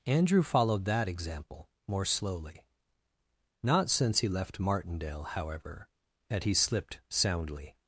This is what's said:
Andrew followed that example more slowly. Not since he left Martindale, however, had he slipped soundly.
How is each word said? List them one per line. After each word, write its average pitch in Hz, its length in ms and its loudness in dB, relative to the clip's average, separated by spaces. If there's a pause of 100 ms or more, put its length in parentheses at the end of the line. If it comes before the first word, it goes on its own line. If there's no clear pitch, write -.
Andrew 175 360 6
followed 110 440 2
that 107 220 2
example 82 600 -8 (180)
more 95 180 0
slowly. 85 600 -4 (960)
Not 156 280 2
since 113 300 2
he 113 80 0
left 92 320 -4
Martindale, 82 640 -2
however, - 640 -8 (400)
had 101 160 -2
he 104 100 2
slipped - 560 0
soundly. 76 640 -2 (120)